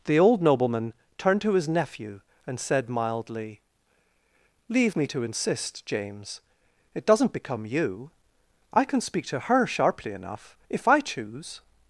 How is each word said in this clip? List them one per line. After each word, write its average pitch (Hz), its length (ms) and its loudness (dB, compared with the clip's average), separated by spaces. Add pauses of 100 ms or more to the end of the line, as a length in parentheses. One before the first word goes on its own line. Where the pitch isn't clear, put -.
The 151 140 4
old 208 220 6
nobleman 120 520 2 (240)
turned 196 240 2
to 214 120 0
his 165 140 2
nephew 117 540 -4 (260)
and 127 120 -8
said 131 300 0
mildly: 113 720 -6 (1080)
'Leave 233 280 2
me 147 120 2
to 127 160 -2
insist, - 640 -4
James. 101 540 -8 (540)
It - 120 -6
doesn't 220 260 6
become 110 340 -6
you. 123 440 -4 (600)
I 254 120 4
can 262 160 0
speak - 280 -6
to 135 120 -4
her 247 280 2
sharply 139 460 0
enough, 95 440 -12 (140)
if - 180 -2
I 285 120 8
choose.' 117 640 -10 (280)